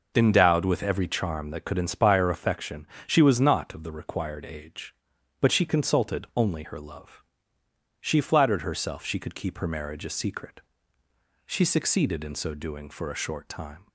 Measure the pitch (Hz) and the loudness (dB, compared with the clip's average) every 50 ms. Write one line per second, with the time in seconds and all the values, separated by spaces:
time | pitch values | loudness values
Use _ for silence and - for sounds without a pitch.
0 | _ _ _ 120 117 110 95 101 90 87 85 85 87 92 90 - - 101 92 98 | _ _ _ 4 4 6 8 8 8 8 6 4 4 2 0 0 0 -2 0 0
1 | 92 85 - - 95 87 80 76 76 73 78 82 _ - 87 90 87 87 - _ | 0 -2 -2 -4 -4 -4 -4 -6 -6 -6 -8 -8 _ -4 -2 -2 -2 -2 0 _
2 | 113 107 98 95 92 90 87 - - - 90 - - - - 76 73 _ - - | 4 4 6 4 4 0 -2 -2 -2 -4 -4 -4 -8 -12 -12 -12 -14 _ -20 -20
3 | - - - 170 151 143 123 120 135 147 135 - - _ - 82 80 82 78 78 | -10 0 4 6 6 6 6 6 4 4 4 2 -2 _ -12 -10 -10 -8 -10 -8
4 | - - - 92 82 78 76 78 - - 80 76 76 80 _ - - - _ _ | -10 -6 -6 -6 -4 -4 -8 -10 -10 -12 -14 -14 -16 -16 _ -18 -18 -18 _ _
5 | _ _ _ _ _ _ _ _ - 131 - - 175 - - 151 143 - - 135 | _ _ _ _ _ _ _ _ 0 2 2 2 0 0 0 0 0 2 0 0
6 | 110 - - 73 - _ _ 120 113 104 85 78 76 - - 76 76 73 71 71 | 0 0 -4 -6 -6 _ _ 0 0 0 0 -4 -8 -10 -12 -12 -12 -12 -16 -16
7 | - - - - _ _ _ _ _ _ _ _ _ _ _ _ _ _ _ _ | -18 -20 -20 -20 _ _ _ _ _ _ _ _ _ _ _ _ _ _ _ _
8 | - - - 156 - - 160 151 139 123 107 87 - 90 78 - - - 76 76 | -4 0 0 0 2 4 4 4 6 4 2 0 -2 -4 -6 -4 -6 -6 -8 -8
9 | - - - 92 - - - - - 95 - - 101 85 82 76 73 73 76 78 | -8 -6 -6 -6 -6 -8 -10 -6 -8 -6 -4 -4 -4 -4 -4 -4 -6 -8 -8 -10
10 | 85 78 - - - 104 - - - - _ - _ _ _ _ _ _ _ _ | -10 -8 -8 -6 -6 -6 -6 -8 -14 -14 _ -20 _ _ _ _ _ _ _ _
11 | _ _ _ _ _ _ _ _ _ - - - 180 - - 156 - - - 196 | _ _ _ _ _ _ _ _ _ -10 0 0 0 2 0 -2 -2 0 0 2
12 | 156 - 87 76 76 76 71 - - 80 76 76 80 80 73 71 73 73 - - | 2 0 0 -4 -4 -8 -8 -6 -6 -6 -6 -6 -6 -8 -8 -8 -10 -14 -8 -8
13 | 87 73 71 - - - 78 73 73 _ - - 82 73 73 71 - _ | -6 -6 -6 -6 -6 -6 -6 -8 -10 _ -12 -10 -10 -12 -12 -18 -20 _